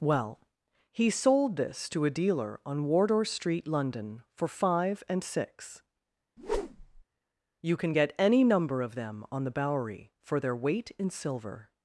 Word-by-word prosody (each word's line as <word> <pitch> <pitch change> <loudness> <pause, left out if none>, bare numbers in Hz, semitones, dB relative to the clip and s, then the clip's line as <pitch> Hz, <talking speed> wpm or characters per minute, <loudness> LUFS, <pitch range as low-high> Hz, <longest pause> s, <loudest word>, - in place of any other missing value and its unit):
Well, 140 -8 +1 0.5
he 230 0 +3
sold 265 - +4
this - - -3
to 155 -3 0
a - - +4
dealer 150 - -1
on 145 +1 -3
Wardour 210 +8 +4
Street, 170 -5 -2
London, 120 -7 -3
for 170 - -2
five 185 +2 0
and 185 0 -1
six. - - -6 1.8
You 170 +1 +1
can 170 -1 -2
get 150 -2 +3
any 225 +7 +7
number 165 - +3
of 120 -2 -8
them 110 -3 -8
on 135 0 -3
the 130 - -5
Bowery 130 -9 -3
for 145 -2 -2
their 130 -3 -1
weight 145 - -2
in 195 -1 -1
silver. 110 - -7
150 Hz, 150 wpm, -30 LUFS, 125-185 Hz, 1.8 s, any